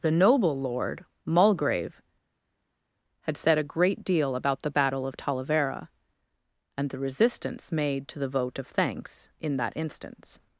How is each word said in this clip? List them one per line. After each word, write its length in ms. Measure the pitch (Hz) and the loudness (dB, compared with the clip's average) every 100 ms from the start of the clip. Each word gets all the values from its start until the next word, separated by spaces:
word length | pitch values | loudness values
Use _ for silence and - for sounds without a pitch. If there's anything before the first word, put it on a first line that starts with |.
The 100 | 160 | 2
noble 480 | 165 190 269 185 135 | 6 6 6 2 0
Lord 460 | 135 120 101 - - _ | -4 -2 -2 -4 -12 _
(Mulgrave) 760 | - 170 208 190 143 92 85 - _ _ _ _ _ _ _ _ _ _ _ _ | 0 4 6 4 0 0 -4 -10 _ _ _ _ _ _ _ _ _ _ _ _
had 160 | - 151 | -6 0
said 220 | - 151 | 2 2
a 40 | |
great 400 | 147 165 185 - | 0 2 2 2
deal 320 | - 170 139 | 0 2 2
about 280 | 127 139 135 | 0 -2 -2
the 80 | 147 | 0
battle 340 | 143 135 135 | 2 0 0
of 100 | 135 | -4
Talavera, 760 | - - 131 135 156 135 123 170 _ _ _ _ _ _ _ _ | -4 -4 -2 0 0 0 -4 -12 _ _ _ _ _ _ _ _
and 140 | - 143 | -6 -4
the 80 | 135 | -2
resistance 720 | 135 135 233 - 127 123 - | -6 2 0 2 -8 -8 -4
made 360 | 160 147 139 139 | -2 0 -2 -6
to 100 | 147 | -6
the 120 | 135 | -2
vote 280 | 135 127 - | -2 -2 -6
of 80 | |
thanks 640 | 135 - 156 80 - - - _ | -6 -2 -2 -2 -12 -20 -20 _
in 180 | 156 135 | -4 -2
that 200 | 117 - | -2 -4
instance. 640 | 160 - - - - - _ | -6 -8 -14 -14 -20 -20 _